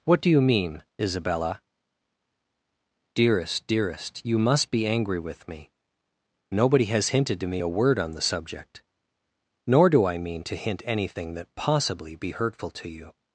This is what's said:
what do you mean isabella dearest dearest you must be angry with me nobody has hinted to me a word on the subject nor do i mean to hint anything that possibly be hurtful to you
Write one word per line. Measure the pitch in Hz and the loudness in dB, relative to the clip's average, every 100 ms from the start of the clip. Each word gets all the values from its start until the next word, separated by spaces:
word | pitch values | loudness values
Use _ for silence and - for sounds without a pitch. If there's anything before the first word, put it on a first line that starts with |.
what | - 170 | 4 4
do | 180 | 6
you | 151 | 6
mean | 131 113 87 76 _ - | 6 4 0 -6 _ -4
isabella | 104 90 85 82 82 87 _ _ _ _ _ _ _ _ _ _ _ _ _ _ _ | -2 -2 -2 -2 -2 -6 _ _ _ _ _ _ _ _ _ _ _ _ _ _ _
dearest | - 117 104 78 - - | 2 4 4 -2 -10 -2
dearest | 110 98 76 - - | 0 0 -6 -14 -10
you | 120 113 | -2 2
must | 113 143 - | 4 2 0
be | 117 107 | -2 0
angry | 113 101 90 | -2 -2 -4
with | 80 76 - | -6 -12 -14
me | 80 76 _ _ _ _ _ _ _ _ | -16 -16 _ _ _ _ _ _ _ _
nobody | 98 127 135 | 2 4 4
has | 104 110 - | 4 0 0
hinted | 131 139 92 | 0 0 -2
to | 90 | -4
me | 92 | -2
a | 87 | -2
word | 87 131 117 | 2 2 2
on | 82 | -2
the | 80 | -4
subject | - 87 82 87 - - _ _ _ _ _ _ _ _ - | -4 -4 -8 -14 -16 -20 _ _ _ _ _ _ _ _ 2
nor | 135 180 | 4 6
do | 151 92 | 4 2
i | 87 | -2
mean | 87 82 | -6 -8
to | - 87 | -8 -6
hint | 113 95 - | -6 -6 -4
anything | 110 92 - 82 | -4 -4 -6 -10
that | 82 87 - | -10 -12 -6
possibly | - 151 - 87 80 | 0 0 0 -6 -10
be | 80 92 | -8 -8
hurtful | - 117 - 85 | -4 -6 -4 -10
to | - 85 | -10 -14
you | 80 80 _ _ | -14 -16 _ _